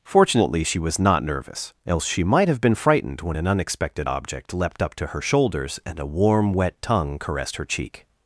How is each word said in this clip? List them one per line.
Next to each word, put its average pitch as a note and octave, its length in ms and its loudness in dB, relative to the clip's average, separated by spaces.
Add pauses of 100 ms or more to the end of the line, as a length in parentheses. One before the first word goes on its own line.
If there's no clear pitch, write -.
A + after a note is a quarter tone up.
Fortunately G2 600 4
she - 160 -2
was D#2+ 200 -2
not F#2 240 4
nervous, C#2+ 500 -8 (140)
else E2+ 180 0
she - 180 -2
might D3 240 4
have C3+ 140 0
been A#2 140 4
frightened C3+ 460 0
when E2 160 -4
an D#2+ 120 -2
unexpected E2 640 -2
object C2 480 -6
leapt F2+ 260 -2
up E2 140 -2
to D#2+ 120 -6
her D2+ 140 -6
shoulders F#2 640 -2
and D#2 140 -10
a C#2+ 80 -8
warm G2+ 460 2
wet F#2 280 0
tongue D2 380 -2
caressed C#2 380 -6
her D2 80 -8
cheek. - 420 -8 (180)